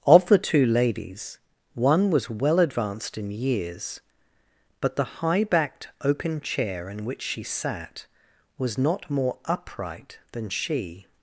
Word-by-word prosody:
Of 175 +5 +11
the 200 +2 +7
two 150 -7 +4
ladies, 115 -5 0 0.4
one 150 +11 +4
was 150 -8 +2
well 145 +10 +2
advanced 115 - 0
in 105 -2 -5
years; 105 -6 -3 0.8
but - - -1
the - - +2
high 165 +5 0
backed 165 -9 0
oaken 145 +2 0
chair 95 -10 -3
in 105 +2 -8
which 130 +3 -6
she - - -4
sat, - - -5 0.5
was 125 -5 -2
not 155 +9 0
more 130 -3 0
upright - - -6
than 115 -3 -6
she. 95 - -3
130 Hz, 140 wpm, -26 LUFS, 105-155 Hz, 0.8 s, Of